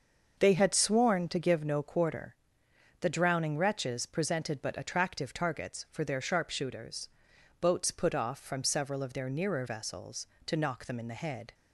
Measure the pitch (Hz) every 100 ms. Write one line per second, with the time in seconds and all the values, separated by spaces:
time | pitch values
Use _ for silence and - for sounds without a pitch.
0 | _ _ _ _ 196 180 196 - - 220
1 | 240 185 170 180 175 170 151 147 - 175
2 | 165 - - - _ _ _ _ _ _
3 | 180 156 175 170 156 147 196 214 131 120
4 | - - 156 165 156 143 143 - - 180
5 | 185 - 135 - 175 - 90 - - -
6 | 151 131 - 180 - - 135 110 131 -
7 | - _ _ - - _ 175 180 - -
8 | 175 147 113 135 - 135 135 156 135 139
9 | 135 135 131 139 202 151 123 110 - 92
10 | 104 107 - _ - 160 151 120 - 123
11 | 117 113 165 117 110 _ _